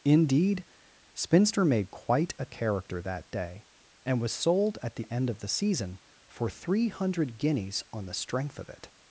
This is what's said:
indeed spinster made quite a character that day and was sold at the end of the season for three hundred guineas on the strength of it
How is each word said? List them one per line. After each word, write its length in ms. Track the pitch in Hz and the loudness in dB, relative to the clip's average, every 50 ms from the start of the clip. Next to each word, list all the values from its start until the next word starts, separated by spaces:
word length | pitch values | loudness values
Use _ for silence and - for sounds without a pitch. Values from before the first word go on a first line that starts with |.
| _ | _
indeed 600 | 143 147 160 165 135 135 143 180 196 202 185 - - - - - - _ _ _ _ _ | 6 6 6 6 6 4 4 4 2 0 -2 -4 -12 -20 -20 -20 -20 _ _ _ _ _
spinster 520 | - - - 160 180 208 208 - 208 190 | -10 0 6 6 6 6 6 4 2 4
made 260 | 156 123 110 98 - | 4 4 2 0 -2
quite 420 | - - - - 123 139 175 175 - | -8 -12 0 0 2 2 2 -2 -4
a 80 | - 139 | -8 -8
character 560 | - - - 117 110 104 95 - - 92 87 | -10 -4 -2 0 0 0 0 -2 -4 -8 -6
that 300 | 87 95 92 87 - _ | -6 -6 -8 -8 -8 _
day 340 | - 104 90 85 90 107 - _ _ _ _ _ _ _ _ | -6 -6 -6 -6 -8 -14 -18 _ _ _ _ _ _ _ _
and 160 | 139 131 120 | -2 -2 0
was 100 | 117 113 | -2 -4
sold 460 | - - - 165 175 190 202 214 214 - - | -4 -2 0 2 2 2 0 0 -2 -4 -10
at 120 | 117 - | -8 -6
the 120 | - 135 - | -8 -8 -4
end 200 | 120 123 131 123 | -2 -2 -2 -2
of 100 | 110 - | -2 -4
the 80 | - | -6
season 520 | 101 - - 202 208 196 135 101 92 95 - _ _ _ _ _ | -6 -4 -2 0 0 0 -2 -4 -6 -8 -12 _ _ _ _ _
for 220 | _ - - 120 110 | _ -6 -4 -4 -4
three 400 | - - - 170 190 220 233 220 | -4 -6 -4 -2 0 0 0 -2
hundred 480 | - - 190 185 180 170 156 127 117 | -2 -2 -2 -2 0 0 -2 -2 -2
guineas 460 | 110 - 156 156 120 95 98 101 - - _ | -2 -2 0 0 0 -4 -4 -8 -8 -8 _
on 140 | - 110 98 | -10 -8 -8
the 80 | 95 104 | -8 -8
strength 460 | - - - - 127 139 143 - - | -8 -6 -4 -4 -4 -4 -4 -8 -10
of 100 | 92 - | -12 -12
it 200 | - - - - _ _ _ _ | -14 -18 -18 -20 _ _ _ _